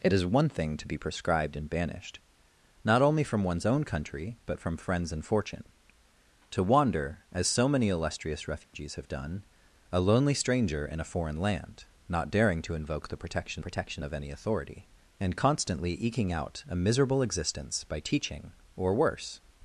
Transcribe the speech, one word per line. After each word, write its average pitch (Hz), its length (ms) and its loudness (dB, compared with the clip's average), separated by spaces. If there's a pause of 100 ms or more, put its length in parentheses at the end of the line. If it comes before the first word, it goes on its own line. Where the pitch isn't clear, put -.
It 95 120 4
is 92 120 6
one 131 240 4
thing 76 280 -2
to - 100 -10
be 78 100 -4
proscribed 80 580 0
and 76 140 -6
banished, - 500 -4 (640)
not 113 200 6
only 151 200 4
from 104 200 0
one's 90 240 0
own 139 160 4
country 78 540 -4 (100)
but 87 120 -2
from 82 160 -2
friends 87 360 -2
and 80 120 -4
fortune; - 400 -2 (880)
to 98 140 0
wander, 92 680 2
as 90 160 0
so 127 220 4
many 131 180 4
illustrious 80 600 -2
refugees 73 480 -8
have 71 120 -10
done, 78 380 -6 (460)
a 90 80 2
lonely 120 340 6
stranger 101 540 0
in 78 120 -6
a 80 120 -6
foreign 78 260 -2
land, 92 480 -2 (240)
not 80 220 -2
daring 98 320 4
to - 100 -4
invoke 78 360 -4
the - 120 -8
protection - 420 -6
protection 87 400 -6
of 73 120 -6
any 71 160 -6
authority, - 580 -6 (320)
and 90 160 0
constantly 87 640 0
eking 113 300 0
out - 340 -4
a 87 80 -6
miserable 127 460 2
existence 90 640 -4
by 76 160 -6
teaching - 540 -4 (220)
or 92 180 2
worse. - 460 0 (240)